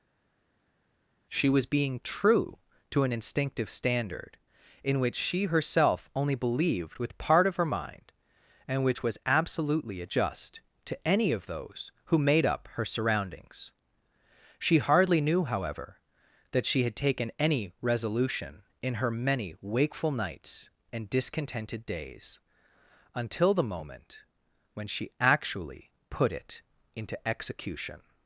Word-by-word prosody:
She 140 - +2
was 135 -2 +4
being 140 -4 0
true - - +2 0.3
to 140 - +3
an 130 -2 +1
instinctive 120 0 0
standard, 120 -7 -2 0.5
in 135 0 +1
which 125 -1 0
she 185 +3 0
herself 160 -3 +3
only 140 +1 +1
believed 120 - -1
with 120 0 -6
part 165 +4 +6
of 195 -3 0
her 175 - +3
mind, 155 - -6 0.5
and 135 +1 -1
which 130 -1 +1
was 115 -3 -1
absolutely 150 - +2
adjust 85 - -3 0.2
to - - -7
any 195 +2 +4
of 105 - -3
those - - -9
who 165 - +3
made 145 +2 +5
up - - -1
her 115 - -3
surroundings. 105 -5 -2 0.9
She 160 - +5
hardly 170 +4 +5
knew, 165 +4 +2
however, 100 -9 -5 0.5
that 125 - +1
she 135 -4 +3
had 120 -3 -2
taken 125 -4 0
any 140 - +1
resolution 120 -3 -1 0.2
in 130 0 -2
her 120 +1 0
many 115 -6 -1
wakeful 140 +9 0
nights 105 - -2 0.2
and 110 -3 -7
discontented 120 -3 -2
days, - - -6 0.7
until 170 - +3
the 175 - +2
moment 80 - -9 0.5
when 105 0 -8
she - - -4
actually - - +1 0.2
put - - +1
it - - -10 0.3
into 110 -3 -7
execution. - - -2
130 Hz, 130 wpm, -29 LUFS, 115-150 Hz, 0.9 s, part